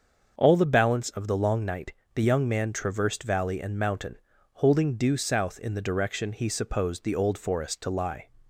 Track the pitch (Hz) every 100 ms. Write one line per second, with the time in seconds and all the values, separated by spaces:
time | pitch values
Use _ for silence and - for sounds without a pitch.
0 | _ _ _ - 139 175 170 127 113 120
1 | - - 101 98 104 113 101 92 - -
2 | _ - 113 135 127 110 110 107 101 104
3 | 104 - 107 95 92 92 101 104 104 98
4 | - - _ _ _ - 135 143 156 113
5 | 123 139 - 117 92 - 113 104 98 92
6 | 98 - 104 104 113 - 113 - 90 87
7 | 107 87 101 101 - 90 76 - - 92
8 | 90 71 - -